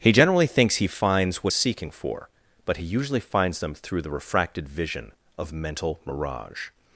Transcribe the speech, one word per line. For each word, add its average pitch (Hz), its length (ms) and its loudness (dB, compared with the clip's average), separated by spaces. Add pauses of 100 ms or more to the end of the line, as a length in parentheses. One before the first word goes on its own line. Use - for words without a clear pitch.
He 113 100 6
generally 165 360 6
thinks 120 300 4
he 98 100 0
finds 95 560 0
what 95 100 2
is 95 80 2
seeking 87 380 -2
for, - 400 -8 (340)
but 87 140 -2
he 87 40 -8
usually 127 360 -2
finds 92 400 0
them 76 160 -6
through - 260 -4
the 76 80 -8
refracted 78 640 -2
vision 71 400 -6 (260)
of 76 160 -6
mental 80 540 -4
mirage. - 640 -6 (240)